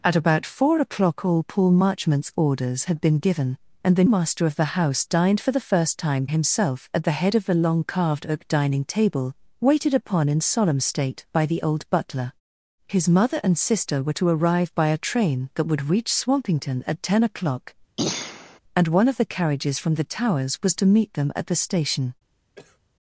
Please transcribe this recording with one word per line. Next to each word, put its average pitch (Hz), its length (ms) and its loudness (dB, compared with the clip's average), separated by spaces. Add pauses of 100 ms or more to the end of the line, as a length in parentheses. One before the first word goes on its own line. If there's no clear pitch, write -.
At 170 120 2
about 160 320 2
four 311 340 0
o'clock - 420 -2
all 170 200 0
Paul 185 260 0
Marchmont's 180 680 2
orders 131 500 -2
had 156 140 -4
been 156 200 2
given, 139 400 -2 (240)
and 185 120 4
the 185 140 4
master 180 380 0
of 151 100 0
the 151 220 -2
house 151 300 0
dined 185 340 2
for 262 120 -2
the 262 140 -4
first 170 320 0
time 135 280 -2
himself 151 680 -2
at 160 120 -2
the 151 120 0
head 190 200 0
of 208 100 0
the 190 80 0
long 165 300 2
carved 160 420 -2
oak 156 220 -6
dining 139 360 0
table, 143 520 -2 (240)
waited 285 340 2
upon 180 340 0
in 147 120 2
solemn 160 400 0
state - 520 -4
by 156 140 2
the 160 160 -2
old 156 280 -2
butler. 131 420 -2 (560)
His 180 200 0
mother 190 360 4
and 185 120 2
sister 151 460 -2
were 147 160 -4
to 175 120 2
arrive 170 440 0
by 156 140 2
a 156 100 0
train 139 560 -2
that 160 140 -2
would 147 200 -2
reach 202 240 0
Swampington 156 760 -2
at 160 160 -6
ten 208 180 2
o'clock, 165 540 -4 (1000)
and 175 140 2
one 185 180 4
of 262 120 0
the 226 120 0
carriages 147 480 -2
from 160 160 0
the 147 100 0
Towers 147 560 -2
was 190 140 0
to 196 120 2
meet 208 260 4
them 143 240 -2
at - 100 -6
the 180 80 -2
station. 139 600 -2 (960)